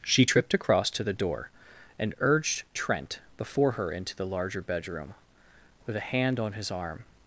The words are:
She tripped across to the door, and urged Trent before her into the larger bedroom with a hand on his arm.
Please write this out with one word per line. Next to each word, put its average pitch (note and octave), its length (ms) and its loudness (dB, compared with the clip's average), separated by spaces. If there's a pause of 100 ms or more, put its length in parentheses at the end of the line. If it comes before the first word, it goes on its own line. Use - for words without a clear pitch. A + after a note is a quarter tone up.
She - 220 6
tripped - 300 4
across G2+ 380 4
to - 120 -4
the G#2 100 -2
door, F#2+ 360 -2 (480)
and G#2+ 220 -2
urged D3+ 420 2 (100)
Trent - 460 -4 (180)
before C#3 360 2
her G#2 180 -4
into F2+ 260 -6
the F#2+ 120 -4
larger F#2+ 340 -4
bedroom E2+ 520 -6 (760)
with A2 80 -6
a G2+ 120 -4
hand B2+ 300 0
on G#2+ 140 -2
his G2+ 180 -8
arm. F2 340 -6 (220)